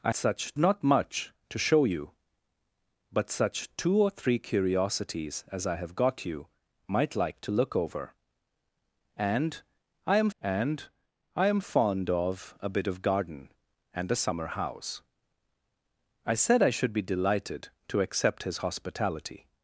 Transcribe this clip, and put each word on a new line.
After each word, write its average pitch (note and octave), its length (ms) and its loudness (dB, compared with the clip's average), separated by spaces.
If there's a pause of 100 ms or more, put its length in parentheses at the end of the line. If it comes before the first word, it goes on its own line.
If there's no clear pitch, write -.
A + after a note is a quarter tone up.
I A#2+ 120 2
such - 440 -2
not F3+ 260 2
much - 480 0 (160)
to - 100 -8
show D#3 260 6
you; E2 280 -2 (1000)
but G#2+ 180 0
such - 460 -2
two F#3 200 2
or G3+ 140 4
three B2 280 0
curiosities F#2 1120 -2
as F#2+ 160 -6
I F2 100 -2
have F2 200 -8
got B2+ 280 0
you D#2 220 -6 (400)
might A#2 300 0
like F2 240 0
to - 120 -4
look G#2+ 220 2
over; D#2 400 -2 (1040)
and A#2 440 0 (460)
I G3 120 4
am A3 120 2 (100)
and A2 460 -2 (480)
I F#3+ 120 2
am G#3 120 2
fond G2 480 2
of F2+ 520 -2
a G2+ 100 -4
bit F#2+ 160 0
of F#2 160 -4
garden E2+ 500 -2 (400)
and F#2 180 -4
a A#2+ 60 2
summer E2+ 300 -2
house." D#2+ 560 -8 (1200)
I G#2+ 100 0
said A#3 280 4
I D3+ 80 6
should A2+ 240 -2
be G#2 80 0
delighted F#2+ 680 0 (200)
to G#2 120 2
accept - 440 0
his F#2 140 -4
hospitality. - 920 -6 (140)